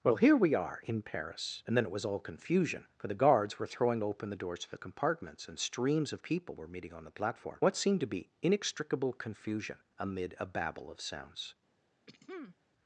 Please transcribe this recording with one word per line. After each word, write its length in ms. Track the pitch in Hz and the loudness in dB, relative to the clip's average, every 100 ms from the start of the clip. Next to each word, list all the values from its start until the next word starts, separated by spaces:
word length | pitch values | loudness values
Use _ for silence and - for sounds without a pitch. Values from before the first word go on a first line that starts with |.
Well, 120 | 120 | 4
here 200 | 110 262 | 8 8
we 200 | 294 175 | 8 6
are 260 | 110 80 - | 4 0 -6
in 180 | - 113 | -4 -4
Paris!" 580 | - 90 78 - - - - | -2 -6 -6 -8 -10 -10 2
And 100 | 117 | 2
then 80 | |
it 60 | 104 | 2
was 140 | 98 | -2
all 120 | 107 101 | -2 -4
confusion, 720 | - - - 180 160 - - _ | -6 -12 0 2 2 -2 -12 _
for 100 | 104 | -8
the 140 | 101 | 4
guards 380 | 135 123 104 - | 6 6 2 -4
were 80 | 110 | -8
throwing 340 | - 120 117 | 0 2 2
open 300 | 104 104 107 | -2 -4 -6
the 100 | 98 | -6
doors 160 | 92 87 | -6 -6
to 100 | - | -10
the 80 | 92 | -12
compartments, 680 | 95 - 151 165 85 73 - | -12 -2 -2 -2 -8 -14 -14
and 120 | 80 | -8
streams 520 | - - 127 156 147 | -8 -2 2 2 0
of 120 | 101 | -6
people 320 | - 170 - | -4 -4 -4
were 120 | - 80 | -12 -10
meeting 240 | 90 87 | -10 -10
on 120 | 82 | -14
the 80 | 78 | -14
platform, 480 | - 107 - - - | -2 -2 -2 -12 2
what 160 | 170 - | 2 4
seemed 240 | 202 196 | 2 2
to 40 | 117 | 0
be 240 | 98 - _ | -4 -8 _
inextricable 720 | 165 208 - - 156 139 135 | 2 2 0 -6 -4 -2 -2
confusion 680 | - 113 101 - 107 98 - _ - | -4 -10 -8 -4 -4 -6 -12 _ -8
amid 380 | 98 95 90 - | -6 -4 -6 -6
a 80 | 95 | -6
babel 420 | 95 82 76 76 | -4 -4 -6 -14
of 120 | 78 | -12
sounds. 560 | - 78 69 - - - _ _ _ _ - - - 370 226 - _ _ | -10 -10 -12 -14 -14 -16 _ _ _ _ -20 -20 -16 -14 -14 -20 _ _